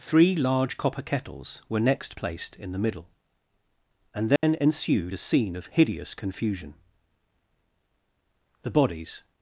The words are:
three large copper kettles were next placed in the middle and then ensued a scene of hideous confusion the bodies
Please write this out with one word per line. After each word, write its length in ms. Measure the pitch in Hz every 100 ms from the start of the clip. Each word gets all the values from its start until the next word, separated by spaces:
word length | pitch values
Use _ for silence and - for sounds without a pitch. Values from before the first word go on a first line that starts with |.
three 340 | - 160 180
large 420 | 185 131 131 131 -
copper 260 | 139 -
kettles 580 | - 139 - 69 - - _
were 100 | 110
next 380 | 117 131 -
placed 400 | - 92 85 -
in 160 | - 92
the 80 | 92
middle 260 | 110 90 82 _ _ _ _ _ _ _ _ _ _
and 140 | 107 110
then 260 | 139 156
ensued 580 | 160 147 - - 120 87
a 60 | 95
scene 380 | - 147 104 90
of 100 | -
hideous 480 | - 147 82 78
confusion 640 | - 98 - 110 92 76 - _ _ _ _ _ _ _ _ _ _ _ _ _ _ _ _ _ _
the 100 | 123
bodies 520 | 151 127 82 82 - _ _